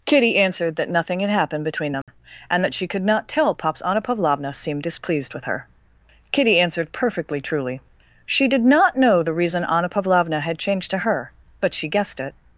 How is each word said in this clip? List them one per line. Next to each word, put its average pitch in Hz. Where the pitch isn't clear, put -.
Kitty 240
answered 180
that 156
nothing 175
had 202
happened 160
between 151
them, 135
and 180
that -
she 185
could 190
not 214
tell 277
pops -
Anna 196
Pavlovna 147
seemed 147
displeased 156
with 120
her. -
Kitty 226
answered 170
perfectly 156
truly. 135
She -
did 240
not 302
know 233
the 160
reason 170
Anna 170
Pavlovna 180
had 160
changed 196
to 190
her, 180
but 185
she -
guessed -
it. 139